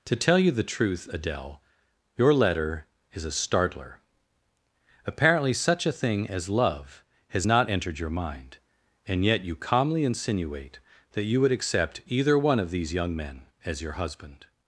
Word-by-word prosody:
To 120 - 0
tell 165 +10 +5
you 185 -1 +5
the 110 -7 -1
truth, 95 -7 -2
Adele, 70 -4 -7 0.6
your 140 +5 +7
letter 80 - +1 0.3
is - - -9
a 80 - -7
"startler!" - - -1 1.1
Apparently 150 -3 +4
such 170 +9 +1
a 160 - +2
thing 110 -8 -2
as 95 -2 -6
love 80 - -1 0.3
has - - -1
not 115 +1 +4
entered 90 -5 -3
your 85 -2 -5
mind, 75 -7 -8 0.5
and 95 0 -1
yet 110 -2 +3
you 85 -3 -7
calmly 145 - +1
insinuate 90 - -4 0.3
that 105 - -3
you 120 +5 +1
would 135 -1 +4
accept 125 - -1
either 140 +3 +3
one 140 -4 +3
of 90 -4 -4
these 85 -3 -4
young 85 -2 -2
men 70 -4 -10 0.2
as - - -6
your - - -7
husband. 70 -1 -9
100 Hz, 165 wpm, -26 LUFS, 80-125 Hz, 1.1 s, your